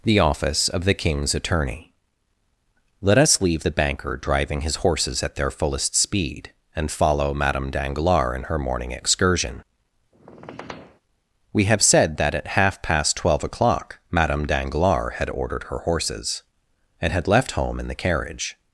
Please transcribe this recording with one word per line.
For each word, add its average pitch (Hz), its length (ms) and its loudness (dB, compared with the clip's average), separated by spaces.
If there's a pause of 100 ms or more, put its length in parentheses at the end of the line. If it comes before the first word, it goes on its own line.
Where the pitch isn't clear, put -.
The 107 160 4
Office 73 480 2
of 87 180 -2
the 98 100 4
King's 73 400 -2
Attorney 73 580 -2 (1080)
Let 101 160 6
us 160 200 4
leave 85 260 0
the 76 80 0
banker 69 460 -2
driving 71 440 -2
his 76 140 -2
horses 73 460 0
at - 140 -6
their 69 140 0
fullest 69 440 -2
speed, - 580 -2 (220)
and 78 160 -2
follow 71 440 2
Madame 69 360 -2
Danglars 69 640 0
in 65 100 -6
her 80 140 -4
morning 62 340 -4
excursion. 82 680 0 (1900)
We 104 140 2
have 104 160 4
said 95 340 4
that 73 180 0
at - 220 -6
half 98 260 2
past - 360 0
twelve 76 260 2
o'clock - 560 -2 (100)
Madame 76 360 0
Danglars 69 720 0
had - 140 -4
ordered 64 360 -6
her - 140 -6
horses, - 640 -4 (580)
and 82 100 0
had 85 160 -2
left 110 240 4
home 62 260 -2
in 62 120 -8
the 65 60 -6
carriage. - 640 -4 (160)